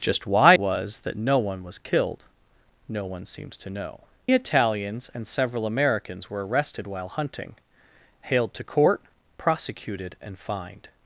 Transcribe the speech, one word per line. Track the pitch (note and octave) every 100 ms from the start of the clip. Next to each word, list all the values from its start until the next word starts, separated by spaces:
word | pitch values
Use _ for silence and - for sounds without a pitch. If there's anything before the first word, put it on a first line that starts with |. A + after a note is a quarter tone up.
Just | - G2
why | - G2+ D3 F#3
was | G2 F#2+ G2+ -
that | - -
no | A#2 C3+
one | G#2 F#2+
was | F2+ -
killed, | - E3 F#2 - - _ _ _ _ _ -
no | G#2+
one | F#2+ F#2 F2+
seems | - G2 -
to | G2
know. | G2 F2 - - _ -
Italians | B3+ B3+ C#3 A#2 G#2 G2+ A2+ -
and | A#2+ A2
several | - B2+ A#2+
Americans | A2 A#2 C#3+ G#2+ - F#2 -
were | G2+ G2
arrested | B2+ D3 - G2+
while | F#2+ F#2
hunting, | - D3 - F#2 - _ _ _ _ _ _
haled | - B2+ A#2
to | -
court, | A#2 - D#3 G3+ _ _ _ -
prosecuted | - D#3 - G#2 - G2 F#2 -
and | G#2 F#2+
fined. | - G2+ F2+ G2+ - _